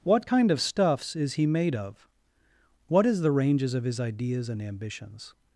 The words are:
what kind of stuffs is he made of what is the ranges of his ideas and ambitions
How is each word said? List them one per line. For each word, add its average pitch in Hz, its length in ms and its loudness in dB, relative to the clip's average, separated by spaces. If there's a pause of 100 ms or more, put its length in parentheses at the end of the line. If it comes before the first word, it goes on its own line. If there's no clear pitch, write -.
what 220 240 2
kind 247 260 4
of 139 100 2
stuffs - 540 0
is 147 180 -2
he 151 120 2
made 160 300 0
of 101 320 -10 (800)
what 196 200 4
is 208 140 0
the 156 100 2
ranges 135 420 2
of 127 100 -2
his 120 160 -4
ideas 120 500 -4
and 110 120 -6
ambitions 104 720 -12 (220)